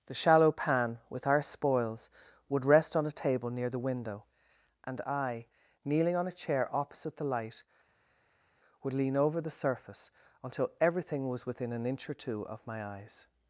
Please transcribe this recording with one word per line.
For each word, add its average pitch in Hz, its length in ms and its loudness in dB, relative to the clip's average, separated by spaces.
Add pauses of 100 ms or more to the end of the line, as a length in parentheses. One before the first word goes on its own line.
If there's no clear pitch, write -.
The 143 80 -12
shallow 160 360 8
pan, 120 480 0 (120)
with 127 160 -6
our 147 160 4
spoils, 120 640 0 (400)
would 135 160 -2
rest 151 300 8
on 151 100 2
a 151 60 -4
table 123 400 -2
near 123 180 -4
the 123 160 -6
window, 113 400 -6 (580)
and 131 180 -6
I, 131 440 -4 (400)
kneeling 165 300 2
on 180 120 0
a 185 40 -6
chair 139 440 -2
opposite 143 420 -6
the 160 60 -6
light, 120 380 -4 (1200)
would 131 120 -4
lean 135 200 0
over 151 280 2
the 160 80 -6
surface - 600 -6 (320)
until 127 280 -2 (100)
everything 160 480 0
was 123 160 -6
within 123 260 -4
an 117 140 -4
inch 131 240 -4
or 147 60 -6
two 107 320 -6
of - 200 -12
my 110 160 -8
eyes. 101 440 -12 (240)